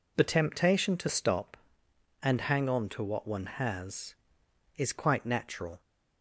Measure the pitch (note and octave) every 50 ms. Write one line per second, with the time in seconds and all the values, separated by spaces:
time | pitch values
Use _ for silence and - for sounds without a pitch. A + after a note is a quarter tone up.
0 | _ _ _ - D3 - - E3 D#3 D3+ - - - F3+ G3 F#3+ - - F#3 F3
1 | - D3+ - - - A2+ F#2+ F2 G#2 _ - - _ _ _ _ _ _ _ _
2 | _ _ _ _ - C3+ C3 A#2 - - C#3+ C#3 C#3 C3 B2+ B2 A2 G2 - -
3 | A2 G2 G#2+ A2 - G#2+ G#2+ G2+ F#2+ F#2 - - C3+ A#2 G2 F2+ F#2 F#2+ - -
4 | - - - _ _ _ _ _ _ _ _ _ _ _ _ - C#3 - - -
5 | - D#3 C3+ - - A#2 A#2+ A#2 - - - - F#2 E2+ - - _ _ _ _
6 | _ _ _ _